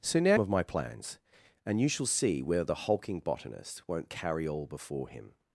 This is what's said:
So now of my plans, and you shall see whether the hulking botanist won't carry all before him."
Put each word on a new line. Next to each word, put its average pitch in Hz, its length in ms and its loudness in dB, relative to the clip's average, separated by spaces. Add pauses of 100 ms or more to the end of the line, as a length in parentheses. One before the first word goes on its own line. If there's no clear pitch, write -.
So - 180 2
now 190 200 6
of 98 100 2
my 95 140 4
plans, 58 560 -6 (460)
and 107 160 2
you 143 80 4
shall 139 180 -2
see 87 340 2
whether 85 220 2
the 80 120 2
hulking 104 440 0
botanist - 680 -6
won't 82 200 -4
carry 80 380 -2
all 76 200 -4
before 69 420 -8
him." 53 240 -16 (220)